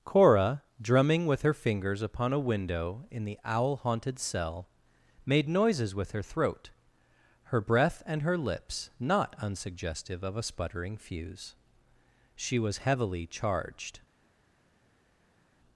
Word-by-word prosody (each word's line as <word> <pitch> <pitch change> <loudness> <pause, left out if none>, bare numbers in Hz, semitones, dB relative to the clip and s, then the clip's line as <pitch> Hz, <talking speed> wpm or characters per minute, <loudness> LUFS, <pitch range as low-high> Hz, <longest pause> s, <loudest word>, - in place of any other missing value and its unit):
Cora, 140 - +7 0.2
drumming 135 +9 +5
with 140 -2 +1
her 150 +1 +5
fingers 100 -8 -1
upon 120 +4 -1
a 145 - +2
window 95 - -2
in 115 -5 -6
the 105 0 -7
owl 120 +5 +1
haunted 120 +2 -3
cell, 85 -4 -4 0.6
made 145 +3 +4
noises 180 - +3
with 100 -2 -5
her 105 - -3
throat, 90 - -2 0.7
her 115 - 0
breath 115 +9 +3
and 155 -2 -3
her 175 +3 +2
lips 165 - -4
not - - +1
unsuggestive 90 -2 -6
of 95 +2 -5
a 115 - -3
sputtering 90 -1 -6
fuse. 85 -5 -11 0.8
She 125 - -1
was 105 -4 -1
heavily 110 -9 0
charged. 85 - -4
110 Hz, 125 wpm, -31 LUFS, 95-135 Hz, 0.8 s, Cora